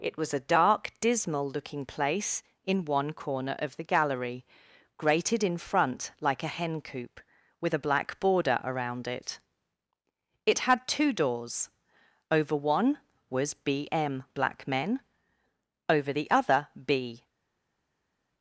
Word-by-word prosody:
It - - -4
was 155 -1 -3
a 140 0 -3
dark, 170 +6 +6
dismal 195 -12 +1
looking 145 0 -7
place 145 +10 -1 0.2
in 190 -1 0
one 145 0 0
corner 135 -2 -4
of 150 -2 -5
the 165 - -7
gallery, 125 -6 +1 0.5
grated 170 +9 +2
in 175 -4 +1
front 175 -8 0
like 140 -3 0
a 160 - -3
hen 165 -2 -3
coop, 125 -4 -11 0.4
with 170 -1 +1
a 150 - -5
black 140 -1 0
border 190 -3 +3
around 125 -1 -4
it. 125 +1 -5 1.1
It 435 - +4
had 255 0 +4
two 290 -1 +3
doors; 120 - -1 0.6
over 155 -1 +3
one 150 - +3 0.3
was 130 +3 -1
B 145 0 -2
M 145 -4 -1
black 135 -2 -1
men; 190 - -1 0.9
over 145 -3 +3
the 150 +2 -3
other 255 - +5 0.2
B. 125 -4 -1
150 Hz, 135 wpm, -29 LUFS, 135-170 Hz, 1.1 s, dark